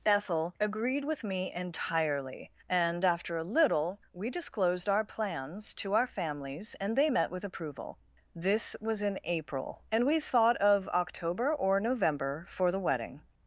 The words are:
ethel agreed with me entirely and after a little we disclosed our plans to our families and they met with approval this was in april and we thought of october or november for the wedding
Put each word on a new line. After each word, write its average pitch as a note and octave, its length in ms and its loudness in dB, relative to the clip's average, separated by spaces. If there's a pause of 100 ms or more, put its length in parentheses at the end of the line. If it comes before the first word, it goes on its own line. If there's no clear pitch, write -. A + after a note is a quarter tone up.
ethel F3+ 560 2
agreed A3+ 460 0
with D4 200 -2
me F#3+ 300 -2
entirely D#3+ 960 -2 (200)
and F3 340 0
after F3 320 2
a E3 80 -2
little F#3+ 560 2 (140)
we G3 160 -4
disclosed F#3+ 580 0
our G#3 160 2
plans G3 720 -4
to - 180 -4
our A#3 140 4
families D3 720 -4
and G#3 160 0
they D4 140 4
met F#3+ 240 0
with F#3 120 -4
approval D#3 540 -6 (380)
this F#3+ 440 2
was G#3+ 220 0
in G3+ 220 0
april D#3 680 -4
and A#3 160 2
we D#4 140 4
thought A#3 380 4
of G3+ 320 4
october F3+ 600 0
or G3 280 2
november E3 680 0
for F3+ 220 2
the F#3 80 0
wedding C3+ 440 -2 (240)